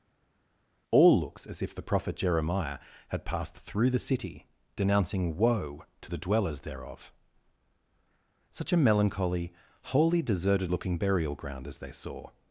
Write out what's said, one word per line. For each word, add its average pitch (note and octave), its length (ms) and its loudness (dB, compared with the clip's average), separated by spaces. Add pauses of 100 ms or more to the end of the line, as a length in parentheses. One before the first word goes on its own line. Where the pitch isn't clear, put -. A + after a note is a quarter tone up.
(920)
All C#3+ 280 8
looks - 260 -6
as - 160 -8
if F2+ 120 -6
the - 80 -8
prophet F#2+ 340 -2
Jeremiah E2 640 0 (300)
had - 180 -6
passed E2+ 300 -6
through A#2 340 0
the B2 100 0
city G2+ 460 -4 (300)
denouncing F#2+ 600 2
woe F2 480 0 (180)
to - 100 -8
the E2+ 80 -2
dwellers F2 420 0
thereof. C2 520 -10 (1400)
Such - 220 -4
a F3+ 40 4
melancholy, G2 760 2 (320)
wholly E3 380 2
deserted F#2+ 500 0
looking F2 280 0
burial F2 380 0
ground C2+ 320 -10
as C#2 100 -10
they - 140 -10
saw! C2+ 400 -10 (180)